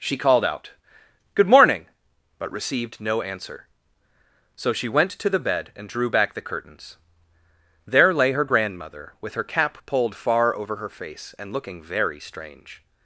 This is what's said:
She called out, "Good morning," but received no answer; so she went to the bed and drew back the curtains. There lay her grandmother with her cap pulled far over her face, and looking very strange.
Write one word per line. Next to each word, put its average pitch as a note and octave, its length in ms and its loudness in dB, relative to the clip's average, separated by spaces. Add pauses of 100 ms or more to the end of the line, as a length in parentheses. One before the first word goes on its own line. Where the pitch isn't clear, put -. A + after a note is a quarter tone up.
She C#3 140 -4
called B2+ 260 4
out, D#2 280 -6 (640)
"Good G3 120 4
morning," F#3 380 8 (540)
but - 120 -6
received A#2 480 -6
no A2 220 -2
answer; F2+ 460 -10 (880)
so A#2+ 180 -2
she A#2+ 160 -4
went D3+ 220 2
to - 180 -4
the F#3 80 0
bed F#2+ 380 -4
and G#2 120 -14
drew A#2+ 220 -2
back G#2+ 240 2
the - 140 -12
curtains. - 500 -12 (880)
There C#3+ 260 6
lay C3+ 200 2
her C#3 120 -2
grandmother F#2 800 -2
with G#2+ 140 -8
her A2+ 80 -4
cap - 420 -4
pulled A#2+ 300 -2
far A#2 400 2
over G#2 220 -8
her G#2 120 -10
face, - 480 -14
and G2+ 160 -12
looking F#2 300 -10
very E2+ 360 -4
strange. D2 640 -16 (220)